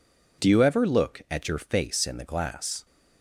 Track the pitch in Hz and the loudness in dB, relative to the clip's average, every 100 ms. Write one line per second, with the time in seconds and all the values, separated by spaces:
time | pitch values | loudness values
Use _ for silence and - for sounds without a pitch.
0 | _ _ _ _ 98 104 127 233 233 120 | _ _ _ _ 4 6 6 2 2 2
1 | 76 - - 78 - 76 - 95 76 - | 0 -6 -8 -6 -4 -8 -2 -2 -2 -4
2 | - 62 65 82 85 - - - _ _ | -6 -8 -8 -6 -6 -8 -10 -10 _ _
3 | _ _ | _ _